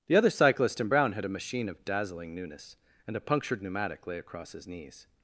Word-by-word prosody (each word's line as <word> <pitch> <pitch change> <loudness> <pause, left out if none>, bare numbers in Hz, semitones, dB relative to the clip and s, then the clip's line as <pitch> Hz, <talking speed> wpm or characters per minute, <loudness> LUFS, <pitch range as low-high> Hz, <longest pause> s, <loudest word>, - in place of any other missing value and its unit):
The 170 - +4
other 220 +3 +8
cyclist 140 - +4
in 110 - -2
brown 140 -2 +5
had 105 0 -7
a 100 - -3
machine 100 +5 -4
of 90 - -12
dazzling 90 -5 -5
newness, 85 -5 -12 0.3
and - - -7
a - - -3
punctured 130 -7 -1
pneumatic 100 +1 -5
lay 85 - -6
across 85 - -13
his - - -14
knees. 90 -1 -14
100 Hz, 220 wpm, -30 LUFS, 90-125 Hz, 0.3 s, other